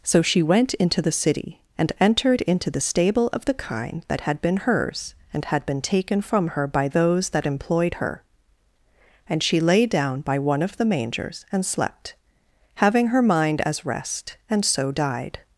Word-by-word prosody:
So 175 - +5
she 175 +2 +3
went 195 +11 +3
into 180 -1 +2
the 165 - 0
city, 160 +3 -1 0.2
and 160 -1 0
entered 240 +6 +4
into 175 +1 0
the - - -4
stable 200 - +2
of - - -5
the 275 - +1
kine 125 - -7
that - - -3
had 150 0 -3
been 175 +3 +1
hers, 195 - -1 0.2
and 150 - -4
had 150 -1 -2
been 140 -2 -3
taken 195 +5 0
from 200 -4 0
her 145 -3 -3
by 140 -1 0
those 170 +4 +2
that 155 -1 -1
employed 170 +4 -1
her; - - -6 1.1
and 160 0 -1
she 170 - +3
lay 185 +8 +5
down 140 - -1
by 140 -2 -1
one 145 +2 0
of 190 - -4
the 235 - 0
mangers 170 - -3
and 195 -1 -1
slept, 200 - -4 0.6
having 235 +3 +4
her 260 +2 +3
mind 155 -8 +3
as 150 0 -3
rest, - - -6
and 210 -2 +1
so 135 -9 +2
died. 140 -5 -4
170 Hz, 185 wpm, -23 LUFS, 150-200 Hz, 1.1 s, So